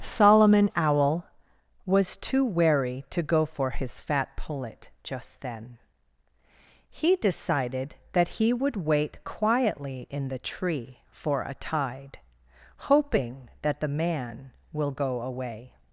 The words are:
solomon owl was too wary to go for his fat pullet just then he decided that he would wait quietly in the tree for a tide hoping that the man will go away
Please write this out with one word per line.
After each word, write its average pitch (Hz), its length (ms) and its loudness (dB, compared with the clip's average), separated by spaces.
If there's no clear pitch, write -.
solomon 208 720 6
owl 151 500 2
was 190 320 2
too - 260 0
wary 156 640 2
to - 120 -2
go 156 240 2
for 131 260 -4
his - 300 -2
fat - 340 -2
pullet 135 540 -6
just - 380 -10
then 117 360 -10
he 339 260 2
decided 143 800 -2
that 175 140 4
he 220 240 0
would 247 240 -2
wait 151 480 -2
quietly 190 840 -2
in 139 180 -4
the 131 120 -6
tree 135 600 -6
for 139 320 -2
a 135 100 -8
tide 139 680 -6
hoping 135 720 0
that 147 200 -2
the 151 80 -2
man 135 640 -4
will 151 180 -2
go 131 300 -4
away 123 520 -8